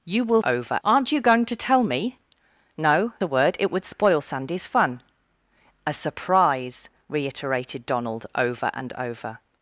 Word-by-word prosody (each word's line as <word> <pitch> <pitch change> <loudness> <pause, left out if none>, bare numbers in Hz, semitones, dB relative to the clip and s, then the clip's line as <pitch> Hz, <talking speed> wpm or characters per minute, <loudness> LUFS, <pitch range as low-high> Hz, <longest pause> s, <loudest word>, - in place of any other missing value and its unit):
"You 215 +8 0
will 225 -1 +4
over." 120 - -1
"Aren't 245 +6 +4
you 300 - +2
going 235 -2 +5
to 240 0 -2
tell 255 +2 +3
me?" 240 +4 -2 0.6
"No, 155 +10 +3
a 190 - +1
word. 135 +5 +3
It 195 - +1
would 185 +1 -3
spoil 195 -8 +2
Sandy's 145 +6 -5
fun." 125 0 +1 0.8
"A - - -1
surprise!" 135 -10 +1 0.2
reiterated 135 -3 -4
Donald 120 -4 -3
over 120 -2 -1
and 125 - -8
over. 120 -3 -8
150 Hz, 150 wpm, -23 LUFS, -, 0.8 s, going